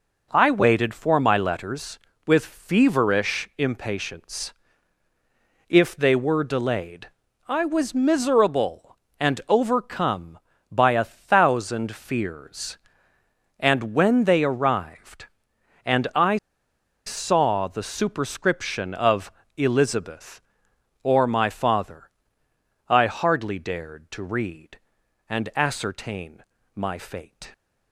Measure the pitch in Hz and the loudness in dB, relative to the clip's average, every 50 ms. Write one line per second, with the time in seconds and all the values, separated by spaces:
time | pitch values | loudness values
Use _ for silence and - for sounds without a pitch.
0 | _ _ _ _ _ _ - 165 226 294 277 202 123 117 113 110 120 113 117 - | _ _ _ _ _ _ 2 4 4 4 4 4 4 4 4 4 0 -4 -4 -6
1 | - 156 160 147 131 113 104 101 98 90 85 82 - 95 127 147 - - - _ | -2 0 0 2 4 2 2 2 2 -2 -4 -4 -6 -10 -10 -10 -12 -14 -16 _
2 | _ _ _ _ _ - 156 156 - - - - - - 165 214 262 277 160 135 | _ _ _ _ _ 2 2 2 2 -2 -20 -20 -8 0 2 4 4 4 4 2
3 | 117 104 98 101 104 - - - - _ _ - 143 131 120 - - 110 101 95 | 2 4 2 2 0 0 -4 -6 -8 _ _ -4 -4 -4 -4 -6 -8 -8 -8 -8
4 | - - 98 82 _ - - - - - _ _ _ _ _ _ _ _ _ _ | -8 -12 -12 -16 _ -14 -12 -12 -12 -12 _ _ _ _ _ _ _ _ _ _
5 | _ _ _ _ _ _ _ _ _ _ _ _ _ _ 165 175 175 - - - | _ _ _ _ _ _ _ _ _ _ _ _ _ _ 4 4 4 4 -2 0
6 | 143 135 131 127 123 147 160 156 151 127 139 127 120 127 120 101 85 85 87 87 | 2 4 4 4 2 0 -2 -2 -2 -2 -4 -2 -2 -2 -2 -4 -6 -10 -14 -20
7 | - - _ _ _ _ _ _ _ - 254 311 339 302 311 320 285 233 - 254 | -20 -20 _ _ _ _ _ _ _ -6 -4 -4 -2 -2 -2 -2 -2 -2 -2 0
8 | 254 294 320 285 240 277 269 233 214 185 139 135 113 90 80 - _ _ _ _ | 2 2 2 0 0 2 4 4 4 4 2 0 -2 -2 -4 -10 _ _ _ _
9 | _ _ _ _ 143 147 135 - - - 208 233 254 220 247 247 - - - - | _ _ _ _ 0 0 0 -2 0 2 2 2 4 2 -2 -2 -2 -6 -6 -2
10 | 180 139 107 92 85 82 82 - _ _ _ _ _ _ 107 113 127 127 120 117 | -2 -2 -2 -4 -8 -16 -20 -20 _ _ _ _ _ _ 2 4 4 4 4 2
11 | 113 - - _ _ _ 202 196 180 143 127 120 104 - 120 113 113 107 110 - | -2 -2 -8 _ _ _ 4 6 6 4 2 0 -2 -4 -6 -6 -6 -6 -8 -14
12 | - - 135 120 104 90 82 76 69 - - - - - - _ _ _ _ _ | -8 -4 -4 -4 -4 -4 -8 -12 -20 -20 -14 -14 -12 -12 -14 _ _ _ _ _
13 | _ _ _ _ _ _ _ _ _ _ _ _ - 139 139 127 113 110 107 143 | _ _ _ _ _ _ _ _ _ _ _ _ 0 2 2 2 -2 -2 0 2
14 | 180 214 240 247 226 185 180 165 151 143 131 120 135 135 127 101 85 80 - - | 2 4 4 2 2 2 2 2 2 -2 -2 -2 0 0 0 -2 -4 -10 -18 -20
15 | _ - - - - _ _ _ _ _ _ _ _ _ _ _ _ 123 127 127 | _ -20 -20 -20 -20 _ _ _ _ _ _ _ _ _ _ _ _ -2 0 0
16 | 123 - - 151 170 185 214 208 _ _ _ _ _ _ _ _ _ _ _ _ | -2 -2 0 0 2 2 0 -2 _ _ _ _ _ _ _ _ _ _ _ _
17 | _ - - - - - 185 165 151 123 104 98 95 92 - 110 101 - - - | _ -14 -12 -12 -2 0 2 2 2 2 0 -2 -4 -4 -6 -8 -10 -8 -4 -4
18 | 214 202 - - 139 - - - - 190 170 - - - - - 190 92 - - | -4 -4 -4 -6 -8 -8 -8 -2 -2 -2 -2 0 -6 -8 -6 -6 -6 -8 -6 2
19 | 120 117 107 101 92 - _ _ _ _ _ - 143 127 120 135 143 - - 110 | 2 4 4 2 -2 -12 _ _ _ _ _ -2 -2 0 2 2 2 2 0 -6
20 | 85 - 80 78 - - - - _ _ _ _ _ _ _ _ _ _ _ _ | -6 -8 -18 -18 -20 -20 -20 -20 _ _ _ _ _ _ _ _ _ _ _ _
21 | _ 131 131 135 127 120 117 113 110 107 - - - 120 113 104 95 - 82 78 | _ 2 4 4 4 2 2 0 0 -2 -2 -2 0 0 2 0 -2 -6 -14 -20
22 | - _ _ _ _ _ _ _ _ _ _ _ _ _ _ _ _ _ 120 123 | -20 _ _ _ _ _ _ _ _ _ _ _ _ _ _ _ _ _ 2 4
23 | 120 110 - - - 170 165 135 110 104 98 92 78 95 90 85 80 78 78 78 | 4 2 -2 -2 0 0 0 0 -4 -8 -8 -8 -6 -8 -8 -8 -8 -14 -16 -20
24 | 80 _ - - 98 90 110 120 113 95 82 78 78 _ - _ _ _ _ _ | -18 _ -14 -12 -10 -6 -6 -6 -6 -6 -10 -14 -20 _ -20 _ _ _ _ _
25 | _ _ _ _ _ _ 110 113 110 - _ 139 147 143 - - - 101 95 - | _ _ _ _ _ _ -6 -6 -6 -4 _ -2 -2 -2 -2 -6 -8 -8 -8 -8
26 | - 117 104 95 85 78 78 - - _ _ _ _ _ _ 101 98 95 90 87 | -12 -10 -10 -10 -12 -14 -18 -20 -20 _ _ _ _ _ _ -8 -6 -6 -6 -8
27 | - - - 90 78 _ _ _ - - - _ _ _ _ _ _ _ | -12 -14 -14 -14 -14 _ _ _ -20 -20 -20 _ _ _ _ _ _ _